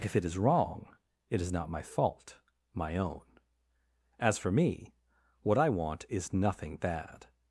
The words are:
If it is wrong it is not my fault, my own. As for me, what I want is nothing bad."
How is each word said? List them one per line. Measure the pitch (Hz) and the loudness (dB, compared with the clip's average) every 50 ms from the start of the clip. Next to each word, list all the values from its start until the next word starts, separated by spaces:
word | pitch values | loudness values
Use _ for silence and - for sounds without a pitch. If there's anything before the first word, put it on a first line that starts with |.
If | - 104 - | -4 2 2
it | 110 87 | 2 2
is | 85 82 | 2 -2
wrong | 92 101 131 170 160 107 - - - - - - _ _ _ _ _ _ _ | 2 4 4 4 4 2 0 -4 -12 -14 -16 -20 _ _ _ _ _ _ _
it | - 90 | -2 -2
is | 85 90 | 0 0
not | 90 85 80 80 | -2 -4 -4 -4
my | 85 76 | -6 -8
fault, | - - - - 139 - - - - - - - _ _ _ _ _ _ _ | -8 -4 -2 0 0 0 0 -4 -20 -20 -20 -20 _ _ _ _ _ _ _
my | - 80 78 82 | -4 -4 -2 0
own. | 92 95 82 71 - - _ - - _ _ _ _ _ _ _ _ _ _ _ _ _ _ _ - | 0 -2 -2 -4 -8 -14 _ -20 -20 _ _ _ _ _ _ _ _ _ _ _ _ _ _ _ 0
As | 120 110 101 | 2 2 2
for | - - 92 | 2 0 2
me, | 92 139 175 127 85 - - - _ _ _ _ _ _ _ _ _ _ | 2 4 2 2 0 -4 -12 -18 _ _ _ _ _ _ _ _ _ _
what | _ 139 135 | _ 2 4
I | 127 156 156 | 4 4 2
want | 113 87 80 78 76 - - - | 2 0 0 -2 -4 -6 -6 -6
is | - 95 - - - | -4 -4 -4 -2 0
nothing | 95 95 104 92 - - 78 80 | 2 2 2 0 -2 -8 -10 -8
bad." | - - 90 82 78 - - - - - - _ _ _ _ | -4 -2 -2 -2 -4 -6 -10 -16 -20 -20 -20 _ _ _ _